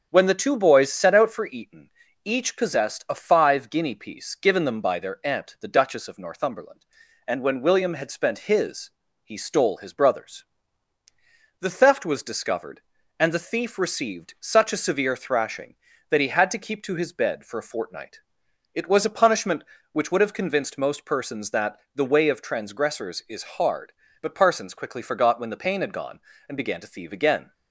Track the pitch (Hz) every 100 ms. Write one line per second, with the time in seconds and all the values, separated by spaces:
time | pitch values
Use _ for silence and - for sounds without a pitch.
0 | _ 175 190 190 277 262 185 135 135 -
1 | 190 202 220 - 196 123 - - - _
2 | _ _ 202 247 - - 220 117 107 -
3 | - 143 - 170 147 139 117 156 160 110
4 | - - - - 196 190 143 110 98 90
5 | 95 95 143 123 - - 104 139 131 120
6 | - 98 87 - 143 98 76 - _ _
7 | _ _ - 127 135 131 139 190 180 151
8 | 135 - 135 107 - 208 95 - - _
9 | _ _ _ 104 - 160 117 87 98 -
10 | 139 - - - _ _ _ _ _ _
11 | _ _ _ _ _ _ 185 - 269 269
12 | 175 135 - 107 - 87 73 - _ _
13 | _ _ 165 165 170 233 240 - 180 -
14 | 120 87 82 - - 220 220 208 - 143
15 | 131 123 - 123 110 - - _ _ _
16 | _ 151 135 165 190 214 - 214 - 170
17 | 170 - 110 73 - 113 - 113 - 73
18 | 67 - _ _ _ _ _ 156 165 202
19 | 208 214 226 214 196 151 _ - _ 156
20 | - 185 202 - 185 147 135 - 135 139
21 | - 139 - 110 104 113 104 - _ -
22 | 131 147 156 131 - 127 104 101 147 -
23 | 101 - - 107 - - 165 87 - _
24 | _ _ 160 - 185 - 95 - 135 127
25 | - 117 120 113 117 104 185 196 127 90
26 | 67 - _ _ - 135 113 85 - -
27 | 82 95 151 107 65 _ _